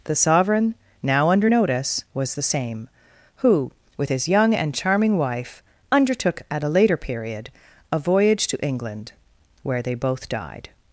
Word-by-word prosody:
The 155 - -3
sovereign 210 +9 +3 0.3
now 140 +4 +3
under 200 +4 +4
notice 195 - +1
was 135 -1 -3
the 145 - -7
same, 120 -5 -3 0.5
who, 200 - +2 0.2
with 140 0 -4
his 130 +1 -2
young 215 +4 +4
and 155 -9 -2
charming 200 - +2
wife, 125 -6 -4 0.3
undertook 260 - +2
at 150 0 -4
a - - -1
later 185 +3 +4
period 115 -4 -8 0.4
a 160 - +1
voyage 200 +7 +3
to - - -3
England, 120 -5 -6 0.5
where 125 -3 -3
they 125 0 -4
both 130 +1 -4
died. - - -8
150 Hz, 155 wpm, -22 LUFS, 125-200 Hz, 0.5 s, under